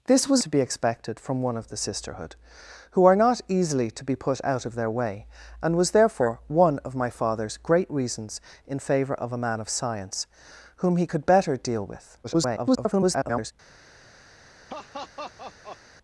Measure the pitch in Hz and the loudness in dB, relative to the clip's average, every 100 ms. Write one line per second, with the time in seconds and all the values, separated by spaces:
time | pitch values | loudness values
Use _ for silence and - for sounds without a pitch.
0 | - 254 - 269 160 147 127 - 120 117 | 4 4 4 2 2 0 0 0 -2 -2
1 | - 110 - 131 127 113 110 - - 101 | -8 -10 -6 -2 -2 -4 -8 -8 -6 -6
2 | - - 80 - - - - - - - | -10 -12 -14 -16 -20 -20 -20 -20 -4 6
3 | 180 196 233 233 - 190 175 139 117 - | 6 8 4 2 -2 0 0 0 -2 -4
4 | 135 127 - 131 - 127 120 117 113 117 | -6 -2 -2 -2 -2 -4 -4 -4 -2 -2
5 | 120 101 - - - - 165 170 180 214 | -4 -6 -14 -20 -20 -6 -2 2 4 4
6 | 220 - 120 117 - 156 175 139 - 131 | 4 4 0 0 -2 4 4 4 -6 -4
7 | 123 - 117 110 107 - - 170 - 143 | -4 0 -2 0 -4 -8 2 2 2 -4
8 | 123 - 107 - - - - 139 - 139 | -4 -6 -10 -14 -18 -20 -8 -8 0 0
9 | 135 - 120 120 120 110 110 - 127 107 | 0 -4 -6 -4 -4 -4 -6 -6 -4 -6
10 | 95 - - _ - - - _ 185 175 | -8 -10 -12 _ -20 -20 -20 _ 0 0
11 | 170 165 143 185 180 131 - 113 98 - | 0 -2 4 4 4 -4 -2 -4 -6 -12
12 | - - 117 165 131 113 - 254 156 196 | -18 -16 -2 0 0 -2 0 0 0 0
13 | 185 135 - 117 110 _ - - - - | 2 0 -2 -4 -4 _ -20 -20 -20 -20
14 | - - - - - - - 294 - 277 | -20 -20 -20 -20 -20 -20 -16 -16 -12 -14
15 | 254 - 294 - - - - - - - | -12 -12 -14 -14 -18 -16 -18 -18 -20 -20